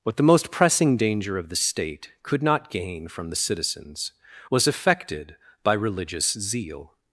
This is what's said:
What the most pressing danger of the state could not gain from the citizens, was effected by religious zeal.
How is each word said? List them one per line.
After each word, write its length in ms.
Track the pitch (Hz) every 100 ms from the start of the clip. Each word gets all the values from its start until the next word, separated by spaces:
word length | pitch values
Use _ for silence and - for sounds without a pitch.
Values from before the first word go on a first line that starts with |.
What 140 | - -
the 60 |
most 260 | 147 165 -
pressing 480 | - 170 - 156 120
danger 400 | 110 104 101 95
of 120 | 82
the 60 |
state 580 | 90 - - 80 73 - _
could 180 | - 143
not 300 | 151 151 -
gain 360 | 95 92 85 82
from 220 | - 85
the 60 |
citizens, 760 | 82 - 92 80 - 73 78 - _ - - -
was 180 | 127 147
effected 680 | - - 175 - 76 73 - _ _
by 100 | 107
religious 580 | 104 110 95 85 82 -
zeal. 640 | 107 101 120 82 73 73 _ _